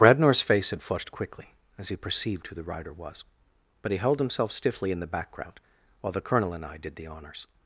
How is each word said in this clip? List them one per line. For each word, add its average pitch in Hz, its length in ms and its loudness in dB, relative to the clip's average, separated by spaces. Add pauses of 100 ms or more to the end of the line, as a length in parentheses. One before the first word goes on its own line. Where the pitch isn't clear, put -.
Radnor's 135 400 8
face 104 300 2
had 90 100 -6
flushed - 300 -6
quickly - 420 -10 (240)
as 98 120 -10
he 95 60 -2
perceived 95 520 -6
who - 80 -14
the 82 80 -10
rider 82 280 -10
was, 78 320 -14 (600)
but 104 80 -2
he 95 80 0
held 131 180 4
himself 123 340 0
stiffly - 380 -2
in 90 100 -2
the 87 60 -6
background - 540 -10 (420)
while 98 100 -4
the 98 80 -4
Colonel 98 340 0
and 80 120 -10
I 76 120 -14
did 78 180 -12
the 82 100 -14
honors. 78 400 -16 (200)